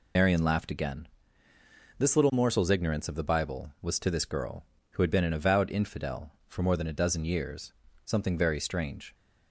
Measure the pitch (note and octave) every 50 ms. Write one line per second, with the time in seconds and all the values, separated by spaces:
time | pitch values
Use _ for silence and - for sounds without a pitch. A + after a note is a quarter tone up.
0 | _ _ _ F#2 F#2 F#2+ F2 E2 E2 D#2+ D#2+ D#2+ - - D#2 C#2+ D2+ C#2+ C2+ D2
1 | D#2 - - _ _ _ _ _ _ _ _ _ _ _ - - - - - -
2 | B2+ - - D3+ C#3 C#3 C3+ B2 B2 A#2+ - A2 F2+ E2 G2 F#2 E2+ D#2+ D#2 D2+
3 | - - D2 D#2+ D#2 D2+ E2 D#2+ D#2+ C#2 C2 C2 - C#2+ - _ - E2+ - -
4 | - F#2 E2+ D2+ - - - C#2+ B1 - - - - _ _ _ _ _ _ -
5 | F#2 E2 F2+ F#2+ F2 E2 D#2+ D#2 D2+ F#2+ F#2+ G2+ G2 - - G2+ G#2 - - D2+
6 | D2 C2+ B1+ B1+ C#2 D2 _ _ _ _ - - F2 F#2 F2+ D#2+ E2 D#2+ D2+ D2
7 | F2 F2+ F2+ E2 D#2 E2 F2 E2+ C2+ C2+ C#2+ - - - _ _ _ - _ -
8 | _ - - G#2 G2 F#2+ F2+ E2 F2 E2 D2+ C#2+ - - - F2 D#2+ C#2+ C2+ -
9 | - - _ _ _ _ _ _ _ _